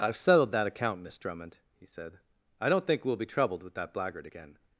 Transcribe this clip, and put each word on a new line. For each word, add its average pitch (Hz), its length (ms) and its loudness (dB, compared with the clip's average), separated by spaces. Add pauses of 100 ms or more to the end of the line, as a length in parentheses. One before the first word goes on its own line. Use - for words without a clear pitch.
"'I've 110 160 -2
settled 156 340 6
that 107 140 2
account, 101 360 -2
Miss 85 180 -14
Drummond,' 85 400 -10 (160)
he - 100 -20
said. 85 340 -14 (420)
'I 120 80 0
don't 185 180 2
think 156 160 0
we'll 127 140 0
be 110 80 -4
troubled 101 380 -2
with 92 120 -16
that 87 180 -8
blackguard 87 340 -6
again.'" 78 340 -18 (220)